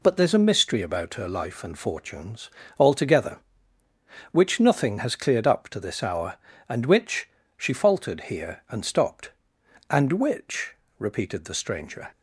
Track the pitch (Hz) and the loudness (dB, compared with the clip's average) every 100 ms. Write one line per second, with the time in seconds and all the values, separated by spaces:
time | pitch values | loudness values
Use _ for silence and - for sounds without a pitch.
0 | 190 175 175 214 214 196 - 117 85 90 | 2 2 2 4 4 2 0 -2 -2 -4
1 | 85 - 90 92 82 - 85 80 104 78 | -4 -8 -6 -6 -6 -10 -12 -6 -6 -6
2 | - 73 87 110 - - - - 139 139 | -10 -14 -12 -14 -16 -20 -20 4 4 4
3 | 139 147 - - _ _ _ _ _ _ | 4 4 4 -12 _ _ _ _ _ _
4 | _ - - 160 185 - 233 - 127 101 | _ -20 0 4 4 6 4 4 -2 -2
5 | 123 - - 120 123 - - 107 92 - | -6 -2 2 2 4 0 -2 -10 -8 -6
6 | 104 85 87 - _ - _ 120 123 208 | -4 -4 -6 -10 _ -20 _ -4 4 2
7 | - - - _ _ _ - 131 208 196 | 2 -8 -8 _ _ _ -6 2 2 2
8 | - - - 82 82 85 _ 107 - - | -4 -8 -8 -8 -8 -12 _ -8 -2 0
9 | 143 - - _ _ _ _ _ _ 147 | 0 -2 -20 _ _ _ _ _ _ 2
10 | 135 185 277 - - - - _ _ _ | 2 0 -2 -4 -8 -10 -10 _ _ _
11 | 104 - 95 95 78 - - 90 73 - | -6 -4 -4 -6 -8 -8 -6 -8 -8 -14
12 | - _ | -16 _